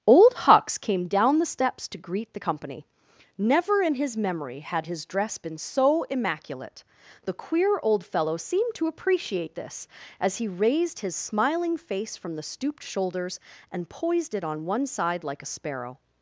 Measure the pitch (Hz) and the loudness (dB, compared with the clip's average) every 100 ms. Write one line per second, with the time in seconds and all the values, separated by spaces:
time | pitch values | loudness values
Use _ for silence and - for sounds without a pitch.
0 | - 277 466 508 - 175 - - - 185 | 10 10 10 8 6 6 6 -8 -2 -2
1 | 180 196 233 311 330 - 262 - - 180 | 0 2 4 2 0 -2 -4 -4 -14 -14
2 | - 190 226 196 - 151 139 139 - _ | -6 -6 -6 -6 -4 -4 -8 -12 -16 _
3 | _ _ _ - 214 302 359 403 349 254 | _ _ _ -2 2 2 2 2 2 0
4 | 285 220 196 170 139 131 151 170 156 170 | -2 -2 -2 -2 -6 -8 -4 -4 -4 -8
5 | - 190 214 - 160 160 - - 269 320 | -4 -4 -4 -6 -10 -10 -6 2 4 4
6 | - 262 208 156 - 131 123 - _ _ | 0 -2 -2 -4 -8 -10 -10 -14 _ _
7 | - - - - - 330 392 415 - 214 | -20 -10 -8 -8 -2 2 2 2 2 0
8 | 170 180 160 165 - 370 480 - 320 - | 0 -2 0 -2 -2 0 0 -2 -4 -2
9 | - 370 - 185 165 - - - - - | 0 0 0 -6 -6 -8 -12 -12 -16 -20
10 | - - 185 - 226 180 220 302 339 - | -20 -2 -2 -2 -6 2 2 2 0 -4
11 | 190 - - 208 254 330 339 330 _ 190 | -8 -6 -4 0 2 0 -2 -4 _ -6
12 | 220 - 175 156 - - 277 294 - 196 | -6 -8 -8 -8 -10 -6 -6 -6 -8 -4
13 | 185 180 180 - - - - 175 170 - | -4 -4 -6 -8 -16 -20 -10 -8 -8 -4
14 | 339 349 311 202 165 156 160 220 269 - | 0 0 -2 -4 -4 -4 -2 -2 -2 -2
15 | 170 175 156 139 - - 156 131 123 131 | -2 -2 -6 -8 -10 -8 -8 -6 -8 -12
16 | _ _ | _ _